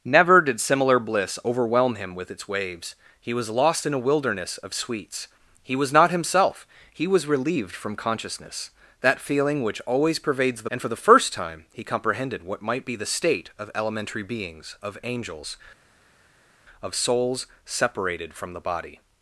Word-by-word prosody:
Never 180 +7 +9
did 135 -8 -1
similar 130 +2 +4
bliss 110 -2 -2
overwhelm 125 +1 +2
him 95 -4 -10
with 90 0 -10
its - - -11
waves; 95 -4 -5 0.2
he 120 - -6
was 120 -2 -4
lost 155 +10 +2
in 150 - -1
a 135 - 0
wilderness 130 - -1
of - - -13
sweets; - - -6 0.4
he 130 - -3
was 140 +1 -1
not 155 +3 +9
himself; 180 +2 +2 0.3
he 155 - -3
was 185 -4 +2
relieved 145 - -1
from 105 -1 -8
consciousness, 115 +1 -6 0.3
that - - +4
feeling 145 0 0
which 105 -4 -3
always 150 +6 +1
pervades 130 -7 -1
the; - - -7
and 125 0 -5
for 130 - -4
the 115 -2 -7
first - - +8
time 80 -1 -8
he - - -11
comprehended 130 -9 -3
what 100 +3 -8
might 120 +4 -3
be 125 -2 -5
the 105 - -8
state - - 0
of 105 0 -10
elementary 110 0 -4
beings, 95 -8 -9
of 105 0 -9
angels, 120 -4 -7 1.3
of - - -7
souls 125 +1 0 0.2
separated 85 -4 -2
from 90 -3 -10
the 85 - -12
body. - - -7
120 Hz, 170 wpm, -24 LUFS, 105-140 Hz, 1.3 s, Never